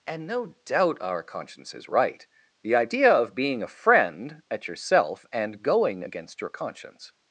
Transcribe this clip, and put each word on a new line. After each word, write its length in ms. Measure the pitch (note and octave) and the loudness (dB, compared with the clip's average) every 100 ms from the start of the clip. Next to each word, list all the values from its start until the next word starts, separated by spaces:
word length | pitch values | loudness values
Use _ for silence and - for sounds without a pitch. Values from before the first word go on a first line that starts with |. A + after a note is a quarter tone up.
| - | -10
"And 200 | D#3+ D#3+ | -10 -6
no 280 | B3 G#3+ - | -8 -8 -14
doubt 360 | - C#3 F3+ D3 | -2 2 2 2
our 220 | F#2 F2+ | -4 -4
conscience 500 | D#2+ F2+ D2+ - - | -4 -10 -10 -16 -16
is 160 | B1 - | -16 2
right. 380 | A2 B2 - - _ _ _ | 2 2 -2 -20 _ _ _
The 140 | A2 A#2+ | 2 2
idea 360 | A#2 B3 C4+ | 2 4 6
of 240 | D#3 A2 B2+ | 6 2 -2
being 260 | C#3 B2+ | -2 -2
a 60 | F#2 | -6
friend 760 | - A3 A3+ F#2 D#2+ C3+ D#3 _ | -6 4 4 4 -2 -14 -14 _
at 180 | G#2+ - | -10 -8
yourself 580 | E2 - F#3 D#2 F#2 _ | -12 2 4 4 -6 _
and 300 | A#2+ G#2+ G#2 | -4 -4 -4
going 420 | B2+ G#3+ F3+ F#2 | 0 2 0 -2
against 400 | - F2 E2 - | -8 -10 -12 -10
your 100 | F#2 | -10
conscience!" 640 | - C#3 - - _ - _ _ | -8 -10 -10 -20 _ -20 _ _